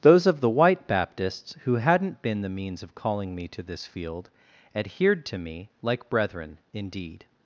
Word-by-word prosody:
Those 170 +5 +10
of 180 -7 +4
the 120 - +5
white 170 +9 +6
Baptists 95 0 -2
who 125 -3 +2
hadn't 175 +10 +3
been 110 -3 -2
the 100 - -4
means 95 -2 -7
of 85 - -16
calling 100 -4 -3
me 90 -1 -8
to - - -10
this - - -10
field, 85 0 -9 0.5
adhered 165 - +2
to - - -6
me 85 +3 -10
like 120 +1 -2
brethren, 85 -9 -2 0.2
indeed. 95 -5 -9
100 Hz, 175 wpm, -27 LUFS, 90-125 Hz, 0.5 s, Those